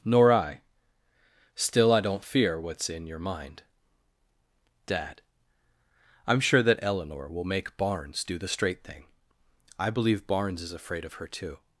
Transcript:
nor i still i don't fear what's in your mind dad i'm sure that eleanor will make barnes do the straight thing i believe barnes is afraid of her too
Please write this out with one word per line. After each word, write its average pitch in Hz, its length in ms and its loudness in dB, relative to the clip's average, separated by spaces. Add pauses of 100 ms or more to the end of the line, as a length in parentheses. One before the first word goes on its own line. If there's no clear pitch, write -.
nor 120 280 6
i 80 300 0 (920)
still 113 380 4
i 110 80 6
don't 101 220 -2
fear 92 360 2
what's 82 300 -6
in 82 160 -8
your 80 140 -10
mind 80 440 -8 (1200)
dad 80 360 -8 (1040)
i'm 123 120 2
sure 135 240 4
that 113 180 4
eleanor 78 460 -4
will 85 160 -6
make 95 340 -4
barnes 92 460 -4
do 90 140 -6
the 92 100 -8
straight - 360 -2
thing 73 220 -18 (720)
i 98 120 -2
believe 113 380 0
barnes 95 340 -2
is 85 120 -10
afraid 82 320 -8
of 80 100 -14
her 82 120 -12
too 78 300 -10 (240)